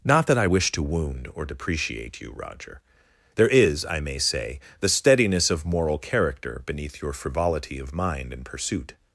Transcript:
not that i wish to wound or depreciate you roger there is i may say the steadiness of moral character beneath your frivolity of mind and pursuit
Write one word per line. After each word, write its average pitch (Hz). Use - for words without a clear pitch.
not 151
that 131
i 107
wish 95
to 80
wound 71
or 78
depreciate 58
you 53
roger -
there 113
is 98
i 80
may 71
say 64
the 95
steadiness 107
of 80
moral 82
character 69
beneath 73
your 73
frivolity 76
of 67
mind 73
and 64
pursuit 67